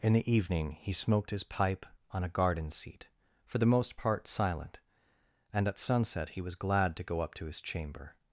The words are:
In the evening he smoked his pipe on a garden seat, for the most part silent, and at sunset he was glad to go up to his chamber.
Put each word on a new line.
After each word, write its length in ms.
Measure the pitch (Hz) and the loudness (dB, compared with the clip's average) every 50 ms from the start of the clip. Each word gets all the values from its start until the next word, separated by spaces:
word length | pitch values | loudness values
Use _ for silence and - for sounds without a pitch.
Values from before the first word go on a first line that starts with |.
In 120 | - 110 110 | 4 4 4
the 180 | 113 - 120 | 4 4 4
evening 400 | 117 110 95 85 92 82 78 78 76 - | 2 2 4 2 0 0 0 -2 -6 -8
he 120 | - 101 92 | -4 0 0
smoked 360 | - - - 107 104 101 - | 0 4 4 2 2 2 -2
his 140 | 104 98 - | -6 -6 -6
pipe 420 | _ - - 98 95 95 - - - - _ _ _ | _ 0 0 0 0 0 -4 -8 -20 -20 _ _ _
on 140 | - 95 90 | -4 -4 -4
a 60 | 87 | -2
garden 420 | 85 - 92 90 85 80 78 76 | 0 2 2 2 2 0 -4 -4
seat, 380 | - - - - - - - _ _ _ _ _ _ _ _ | -4 -6 -6 -6 -12 -18 -20 _ _ _ _ _ _ _ _
for 140 | _ - 117 | _ 0 2
the 80 | 113 | 4
most 320 | 117 123 123 120 - - | 6 4 4 2 -2 -6
part 320 | - - 113 107 - - - | -2 0 0 0 0 0 0
silent, 500 | - - 104 92 85 76 71 - - - _ _ _ _ _ _ _ _ _ _ _ _ _ _ - | 2 2 2 0 0 -4 -8 -10 -14 -20 _ _ _ _ _ _ _ _ _ _ _ _ _ _ -2
and 140 | 104 98 | 0 0
at 100 | 101 98 | 0 0
sunset 540 | - - - 127 120 117 - - 85 78 - | 0 0 2 2 2 2 0 -2 -4 -4 -6
he 100 | - 95 | -6 -8
was 140 | 90 90 85 | -6 -6 -8
glad 400 | _ - 95 98 98 95 90 82 | _ -2 0 2 2 2 0 -2
to 60 | - 90 | -6 -6
go 160 | - 85 82 | -4 -2 -2
up 160 | 82 78 - | -2 -4 -6
to 120 | - 85 | -10 -8
his 120 | 80 76 - | -6 -6 -6
chamber. 560 | - - - 87 78 73 - 67 69 71 - _ _ _ | -6 -6 -6 -6 -6 -6 -10 -12 -16 -18 -20 _ _ _